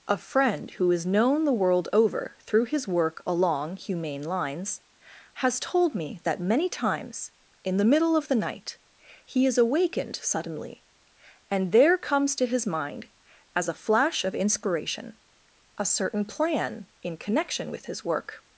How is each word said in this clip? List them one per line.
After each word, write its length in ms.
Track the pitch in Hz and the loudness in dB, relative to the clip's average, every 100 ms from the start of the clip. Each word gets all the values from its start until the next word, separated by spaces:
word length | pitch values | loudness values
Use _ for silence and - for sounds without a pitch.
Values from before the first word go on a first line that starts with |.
| - | -2
A 100 | 294 | -2
friend 540 | - 262 269 151 - | 0 2 2 0 -8
who 200 | - 180 | 0 2
is 140 | 175 | 2
known 400 | 170 202 247 294 | 2 2 4 2
the 80 | 311 | 2
world 340 | 233 185 180 175 | 2 2 2 2
over 420 | 214 226 - - - | 2 2 0 -8 -14
through 240 | - 214 | 0 0
his 220 | 233 302 226 | 2 -2 0
work 340 | 175 160 - | 0 0 -2
along 520 | - 175 185 143 156 190 | -4 0 2 0 -4 -8
humane 460 | - 175 160 139 | -6 -4 -4 -6
lines, 580 | 147 185 143 151 196 - _ _ - - - | -4 -4 -4 -6 -8 -10 _ _ -20 -20 -20
has 240 | - 254 247 | -2 -2 -2
told 340 | - 359 349 | -2 2 2
me 260 | 208 151 170 | 0 -6 -4
that 180 | 170 - | -4 -2
many 260 | 180 240 349 | 0 2 0
times 600 | - 233 156 - - - _ _ _ | -2 -2 -2 -6 -12 -14 _ _ _
in 140 | 190 190 | -2 2
the 80 | |
middle 320 | 208 302 330 320 | 4 4 4 2
of 100 | 294 | 2
the 80 | |
night 440 | 247 165 - - - _ _ - - | 0 0 -6 -12 -16 _ _ -20 -20
he 200 | - 254 | -4 2
is 140 | 262 247 | 2 4
awakened 600 | 233 302 359 - - - | 4 4 2 0 -6 -6
suddenly 600 | - - 165 156 - - _ _ _ _ - - _ | -4 -4 -4 -8 -10 -14 _ _ _ _ -20 -20 _
and 220 | 196 185 | -2 4
there 240 | 214 302 359 | 6 6 4
comes 360 | - 277 277 | 2 2 2
to 120 | - | 0
his 200 | 247 247 | 0 0
mind, 440 | 220 160 143 - - _ _ - _ - | -2 -4 -4 -10 -16 _ _ -20 _ 0
as 100 | 160 | 0
a 60 | |
flash 500 | 160 - 220 294 - | -4 0 2 2 0
of 100 | 190 | -4
inspiration, 840 | 185 202 - 208 165 - - - - _ _ _ _ _ - | 0 0 0 -2 -2 -4 -8 -12 -18 _ _ _ _ _ -6
a 80 | |
certain 380 | 202 - 190 208 | -4 -2 -2 -2
plan 640 | 208 - 320 277 131 - - _ | -4 -2 -2 0 -2 -6 -14 _
in 140 | 180 160 | -10 -8
connection 560 | - 240 349 - 151 | -2 -2 -2 -6 -6
with 160 | 147 - | -8 -8
his 180 | - | -8
work. 400 | 175 160 - - _ | -2 -4 -4 -16 _